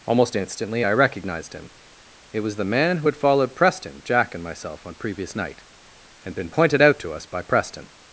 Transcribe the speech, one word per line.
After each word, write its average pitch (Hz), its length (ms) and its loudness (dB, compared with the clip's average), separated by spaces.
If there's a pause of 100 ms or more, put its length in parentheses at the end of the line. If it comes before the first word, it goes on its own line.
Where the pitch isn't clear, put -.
Almost 120 280 4
instantly 107 500 -4
I 101 100 2
recognized 95 600 0
him. - 180 -16 (600)
It 110 100 -2
was 104 140 -4
the 104 100 -2
man 151 340 2
who 151 100 2
had 147 100 2
followed 139 380 2
Preston, 143 500 0
Jack, 120 300 2
and 85 80 -8
myself 82 440 -10
on 82 80 -12
previous 95 420 -8
night, 90 280 -6 (600)
and 92 100 -10
been 87 160 -8
pointed 151 320 2
out 147 200 8
to 82 120 -8
us 76 140 -10
by 90 160 -6
Preston. - 480 -2 (220)